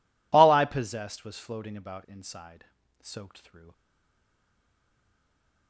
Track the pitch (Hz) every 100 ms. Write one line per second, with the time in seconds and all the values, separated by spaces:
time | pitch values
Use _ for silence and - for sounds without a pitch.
0 | _ _ _ 147 160 147 143 143 110 113
1 | 104 - 110 - - 110 107 104 95 95
2 | 95 98 95 95 85 82 - _ _ _
3 | - 110 98 - - 85 82 _ _ _
4 | _ _ _ _ _ _ _ _ _ _
5 | _ _ _ _ _ _